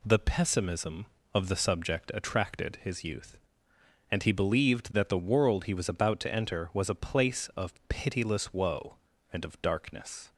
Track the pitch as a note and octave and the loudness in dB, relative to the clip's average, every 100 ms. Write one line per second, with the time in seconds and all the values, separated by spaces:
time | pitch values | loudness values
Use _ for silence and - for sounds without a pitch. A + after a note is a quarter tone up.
0 | G#2+ G#2+ - - E3+ - F#2 E2+ E2 D#2+ | 6 4 6 2 2 2 0 -2 -4 -8
1 | G#2+ _ _ G#2 F#2 F#2+ - F2 E2+ E2 | -10 _ _ 0 2 0 0 0 -2 -4
2 | - G#2+ - A#2 G2+ - - - F#2+ F2 | -4 -8 -2 -2 -2 -4 -8 -6 -8 -6
3 | E2 A1+ - - _ _ _ _ _ _ | -6 -8 -12 -20 _ _ _ _ _ _
4 | _ G2+ A2 G2+ G2 B2 C#3 A#2+ - G#2 | _ 0 2 2 2 4 4 2 0 0
5 | G2+ F#2 F2 C3+ C#3 G2+ - F#2 F2 E2+ | 2 0 2 4 4 2 0 -2 -2 2
6 | A2 G#2+ - A2 A2 G#2+ E2+ G2+ F#2+ G#2 | 2 2 -2 -2 -2 -4 -4 -2 -2 -2
7 | - C#3 B2+ A#2+ - - F#2 - _ - | 0 2 2 0 -8 -6 -8 -8 _ -4
8 | - B2 A2 G#2 - F#2 F#2 D2 - - | -2 -2 0 0 -2 0 0 0 -8 -18
9 | _ _ _ F2+ D#2+ - F2+ D#2+ - - | _ _ _ -8 -8 -2 -2 -2 -4 -14
10 | - - - | -12 -14 -16